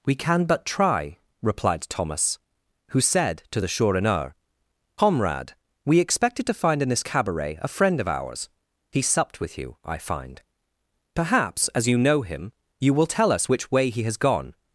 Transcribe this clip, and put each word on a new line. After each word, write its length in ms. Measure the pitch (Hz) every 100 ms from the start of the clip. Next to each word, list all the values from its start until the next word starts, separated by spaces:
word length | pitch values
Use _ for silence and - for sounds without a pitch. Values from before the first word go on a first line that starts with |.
"We 100 | -
can 300 | 139 - 170
but 200 | 170 170
try," 520 | - - 196 101 73 - _ _
replied 400 | 110 - 98 80
Thomas, 560 | - - 80 76 - - _ _ _ _ _
who 120 | 135
said 420 | - 185 135 80 _
to 100 | 113
the 80 | 95
Chourineur, 680 | - 110 92 107 90 67 - _ _ _ _ _ -
"Comrade, 560 | 208 151 95 69 65 - _ _
we 140 | - 170
expected 460 | 175 - 240 - 254
to 60 |
find 280 | - 170 151
in 80 | 131
this 140 | 120
cabaret 560 | - 143 101 80 73 78
a 80 | 139
friend 320 | - 196 165
of 80 | 90
ours; 400 | 69 65 62 - _ _ _ _
he 120 | 135
supped 380 | 127 - - -
with 180 | 85 -
you, 180 | 64 -
I 140 | - 80
find. 440 | - 76 65 65 _ _ _ _ _ _ _
Perhaps, 540 | - 165 247 107 - -
as 200 | - 117
you 100 | 123
know 240 | 127 151
him, 300 | 101 76 95 _ _ _
you 140 | 131
will 140 | 139 160
tell 240 | - 220
us 180 | 95 -
which 240 | 127 -
way 180 | 131 131
he 140 | 113
has 140 | 113 110
gone?" 380 | 139 95 65 - _